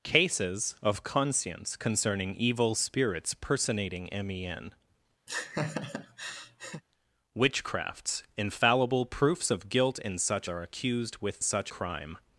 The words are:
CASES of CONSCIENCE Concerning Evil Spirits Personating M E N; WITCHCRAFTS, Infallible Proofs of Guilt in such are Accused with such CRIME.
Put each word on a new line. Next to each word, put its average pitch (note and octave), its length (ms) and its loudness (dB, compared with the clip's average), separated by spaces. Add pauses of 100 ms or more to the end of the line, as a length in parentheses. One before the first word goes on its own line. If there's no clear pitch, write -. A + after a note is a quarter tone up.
CASES G#2+ 760 2
of G#2 220 2
CONSCIENCE - 720 0
Concerning G2+ 580 2
Evil A#2 380 4
Spirits G#2+ 640 0
Personating G2 720 -2
M G2 220 -4
E F#2 160 -4
N; - 260 -8 (2500)
WITCHCRAFTS, - 880 -2 (140)
Infallible B2 680 4
Proofs - 440 2
of G#2 200 0
Guilt B2+ 300 4
in F#2+ 200 -4
such - 300 0
are F2 140 -4
Accused A#2+ 560 -4
with G2+ 240 -4
such - 300 -2
CRIME. D#2+ 480 -6 (220)